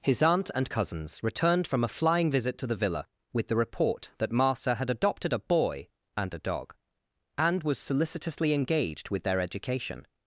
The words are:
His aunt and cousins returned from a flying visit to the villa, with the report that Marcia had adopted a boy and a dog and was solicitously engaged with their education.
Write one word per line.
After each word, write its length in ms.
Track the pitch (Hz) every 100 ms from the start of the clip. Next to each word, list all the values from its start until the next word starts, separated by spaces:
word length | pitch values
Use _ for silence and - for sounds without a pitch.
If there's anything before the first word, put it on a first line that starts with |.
His 220 | - 123
aunt 260 | 160 180 190
and 160 | 127 127
cousins 520 | - 98 82 78 -
returned 440 | 113 - 170 175 175
from 160 | 127
a 60 | 117
flying 420 | - 160 170 165
visit 260 | 135 117 -
to 80 | 120
the 80 |
villa, 300 | 104 101 78 - _ _
with 140 | 117 -
the 80 |
report 560 | 113 117 - 147 - - _
that 140 | 110
Marcia 440 | 120 135 131 -
had 140 | 113 127
adopted 440 | 123 202 - 160
a 60 | 117
boy 480 | _ 170 104 71 - _ _ -
and 160 | 95
a 60 | 82
dog 360 | - 78 67 - _ _ _ _ _ -
and 260 | 165 180
was 160 | 151 139
solicitously 720 | - 139 160 - - - 156
engaged 600 | 147 131 160 95 73 -
with 100 | 98
their 180 | 98 95
education. 680 | 90 98 - 127 - 64 - _